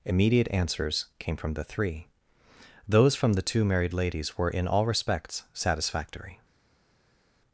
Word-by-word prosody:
Immediate 110 +6 +3
answers 80 -4 -1
came - - -5
from 75 - -5
the 75 0 -6
three. 85 -5 -5 0.8
Those 110 +7 +7
from 130 -5 +2
the 95 -1 0
two 115 -2 +1
married 90 -3 +1
ladies 90 -4 -3
were 85 -1 0
in 90 0 -2
all 100 +3 +2
respects 115 -2 -2
satisfactory. - - -3
95 Hz, 135 wpm, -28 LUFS, 85-110 Hz, 0.8 s, Those